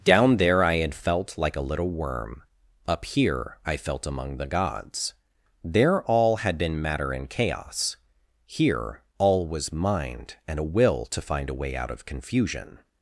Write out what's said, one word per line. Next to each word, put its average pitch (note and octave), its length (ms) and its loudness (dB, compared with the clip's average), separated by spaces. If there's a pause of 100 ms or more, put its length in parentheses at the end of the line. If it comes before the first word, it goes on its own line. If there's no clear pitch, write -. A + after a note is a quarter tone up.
Down A2+ 340 8
there F#2 260 6
I E2 140 4
had D#2+ 180 0
felt F2 420 -2
like D2+ 180 -2
a D2 60 -2
little D2+ 280 -2
worm, B1 540 -6 (440)
up E2+ 180 -2
here D#2+ 600 -2
I D#2 120 -2
felt C#2 300 -6
among C2+ 300 -6
the C#2 100 -6
gods. E2 680 -4 (500)
There A#2+ 400 4
all A2+ 340 4
had F#2+ 200 -2
been D#2+ 240 0
matter D2 300 -2
and C2 180 -6
chaos, - 680 -4 (480)
here B1+ 560 -2 (160)
all F#2+ 280 4
was D#2 280 -6
mind D#2 640 -2 (100)
and D#2 100 -4
a D2+ 60 -2
will D#2+ 440 2
to - 140 -6
find C#2+ 300 -4
a C2+ 40 -6
way C2 220 -6
out B1 140 -6
of - 160 -10
confusion. E2 720 -4 (240)